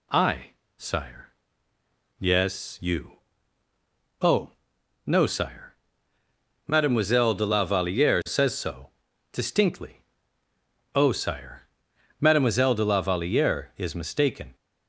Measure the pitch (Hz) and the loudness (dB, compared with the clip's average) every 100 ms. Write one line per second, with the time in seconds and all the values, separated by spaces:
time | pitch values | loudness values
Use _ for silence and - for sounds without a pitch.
0 | _ 151 180 78 - _ _ _ - 78 | _ 0 2 -2 -10 _ _ _ -6 -6
1 | 73 - - _ _ _ _ _ _ _ | -6 -16 -20 _ _ _ _ _ _ _
2 | _ _ 90 90 92 - - - 90 82 | _ _ 2 2 2 -4 -14 -8 -4 -4
3 | - - _ _ _ _ _ _ _ _ | -6 -20 _ _ _ _ _ _ _ _
4 | _ _ 180 123 85 _ _ _ _ _ | _ _ 2 2 -2 _ _ _ _ _
5 | - 175 143 - 76 - - _ _ _ | -2 0 0 -2 -6 -8 -20 _ _ _
6 | _ _ _ _ _ _ - 156 147 120 | _ _ _ _ _ _ -2 0 2 2
7 | 95 123 120 98 104 104 90 95 90 101 | 2 2 2 2 0 0 2 0 0 2
8 | 143 92 - - 135 - 85 65 69 _ | 2 2 0 0 0 -2 -8 -10 -18 _
9 | _ _ _ - - - 196 - 76 - | _ _ _ -8 -2 2 0 -2 -16 -18
10 | _ _ _ _ _ _ _ _ _ 139 | _ _ _ _ _ _ _ _ _ 2
11 | 143 107 - - - - _ _ _ _ | 2 2 -4 -8 -12 -20 _ _ _ _
12 | _ _ 156 156 127 101 131 110 104 101 | _ _ 4 4 2 2 2 2 2 2
13 | 92 90 87 117 143 76 69 - 90 85 | 0 -2 0 0 0 -2 -8 -8 -6 -6
14 | 82 - 143 - 71 - _ _ | -6 -2 -2 -2 -16 -16 _ _